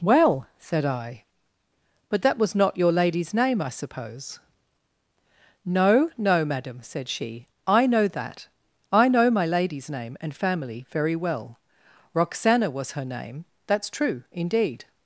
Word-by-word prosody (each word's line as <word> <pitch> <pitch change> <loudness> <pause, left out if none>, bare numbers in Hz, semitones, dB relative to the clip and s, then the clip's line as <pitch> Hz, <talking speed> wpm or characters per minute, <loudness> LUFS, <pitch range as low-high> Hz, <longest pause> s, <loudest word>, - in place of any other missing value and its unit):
'Well', 235 - +5
said 160 -3 -3
I, 120 -4 -5 0.8
'but 205 -2 -1
that 265 -3 +3
was 215 -2 +1
not 195 -1 +3
your 175 -1 +4
lady's 175 +1 0
name, 245 -1 +2
I - - -4
suppose?' 130 -1 -10 1.2
'No, 195 - +4
no, 190 -7 +3
madam', 130 -4 -6
said 130 +3 -9
she, 115 -1 -6 0.2
'I 220 +6 +6
know 225 -5 +4
that. 185 - -9 0.4
I 225 +5 +7
know 245 -2 +5
my 205 -7 +2
lady's 165 -5 -2
name 130 -1 -8
and 155 -3 -8
family 135 - -4
very 155 +1 -1
well; 155 -9 -5 0.6
Roxana 210 +5 +2
was 135 0 -7
her 140 -2 -6
name, 130 +4 -10 0.2
that's 205 0 0
true, 200 - -2
indeed.' 175 +6 -2
170 Hz, 145 wpm, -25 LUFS, 135-210 Hz, 1.2 s, I